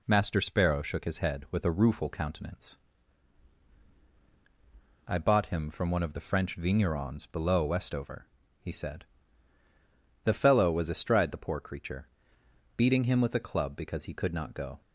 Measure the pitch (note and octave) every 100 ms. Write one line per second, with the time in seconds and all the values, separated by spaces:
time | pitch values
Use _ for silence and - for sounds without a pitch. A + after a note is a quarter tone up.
0 | - G#2 G2 G2+ - - F2 C#2+ C#2+ E2+
1 | - - E2 C#2+ - F2+ F2 E2+ A2+ -
2 | D2 - D2+ - - - - - _ _
3 | _ _ _ _ - _ _ - - _
4 | _ _ _ _ _ _ _ - _ _
5 | - F2 E2 G#2+ - E2 D2+ - F2 F2
6 | E2+ D2+ - G2 F#2 - E2+ G#2 F#2+ D2
7 | C#2 D2 - E2 D#2+ F#2 D2+ F2 - C#2
8 | - - - _ _ _ F2+ - D2 D2+
9 | - _ _ _ _ _ _ _ _ _
10 | _ _ - G#2 C#3 B2+ F2+ E2 E2 E2+
11 | - A2 E2 - - D2+ - C#2+ - C2+
12 | - _ _ _ _ _ _ - B2 C3
13 | B2+ B2+ A#2+ - - F2 C#2 D2 D#2 D#2+
14 | - D#2+ F#2 E2 C#2 - C2 C#2 _